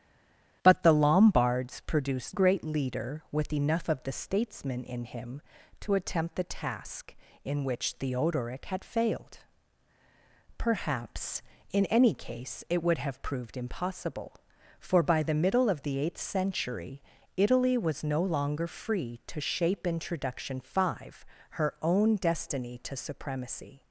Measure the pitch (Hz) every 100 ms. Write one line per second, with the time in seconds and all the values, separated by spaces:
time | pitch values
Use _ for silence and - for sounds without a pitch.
0 | _ _ _ _ _ _ 185 180 170 151
1 | 147 170 220 131 120 127 123 - - 156
2 | 135 131 - - 185 196 156 151 131 123
3 | 113 151 - 180 175 147 143 165 - 143
4 | - - - 196 240 - 139 123 - 120
5 | 117 120 120 139 - - - - - 196
6 | - 170 170 - 180 - 139 107 - -
7 | - - - - - 143 135 120 - -
8 | 135 123 156 156 120 131 - 190 - 226
9 | 233 147 - - - _ _ _ _ _
10 | _ _ _ _ - - 233 208 - 127
11 | 120 - - - - - - 202 202 233
12 | 254 143 - 117 127 - - 175 170 165
13 | 139 - - 127 120 131 123 - 185 -
14 | 170 123 92 - _ _ - - - 185
15 | 151 160 151 151 180 240 247 151 143 135
16 | 156 - - 190 190 - - 107 87 135
17 | - - _ - 208 254 254 254 170 151
18 | 151 147 185 151 143 147 165 - - 208
19 | 120 120 - 160 - - 170 202 180 165
20 | - 160 131 - - 131 - 190 185 -
21 | 120 - - - - - 151 _ 160 190
22 | 214 214 170 165 - 135 123 123 - 131
23 | - 143 - 135 123 - 107 135 _